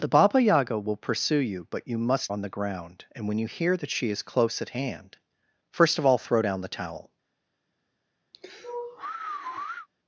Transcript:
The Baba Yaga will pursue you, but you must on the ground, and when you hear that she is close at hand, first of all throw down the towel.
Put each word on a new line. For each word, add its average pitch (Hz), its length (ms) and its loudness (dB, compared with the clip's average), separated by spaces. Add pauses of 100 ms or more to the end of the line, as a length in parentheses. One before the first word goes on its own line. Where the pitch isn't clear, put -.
The 151 60 -4
Baba 185 340 6
Yaga 143 380 4
will 104 180 0
pursue - 400 0
you, 101 320 0
but - 180 -4
you 117 120 -2
must 120 340 0
on 104 140 -2
the 101 80 -6
ground, 92 640 -6
and 107 160 -6
when 107 100 0
you 113 80 0
hear 175 320 0
that 147 140 -6
she 117 180 -2
is 101 140 -4
close - 360 0
at 107 100 -6
hand, 117 480 -8 (520)
first - 300 4
of 147 40 -4
all 131 140 6
throw 117 240 0
down 98 220 -2
the 92 80 -8
towel. 82 420 -10 (3000)